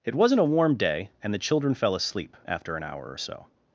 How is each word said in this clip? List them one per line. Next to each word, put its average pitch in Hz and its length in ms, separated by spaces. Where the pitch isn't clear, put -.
It 113 120
wasn't 233 260
a 170 40
warm 156 300
day 90 360
and 104 100
the 104 60
children 139 380
fell 104 180
asleep 90 520
after 82 320
an 80 80
hour 71 260
or 67 80
so. - 300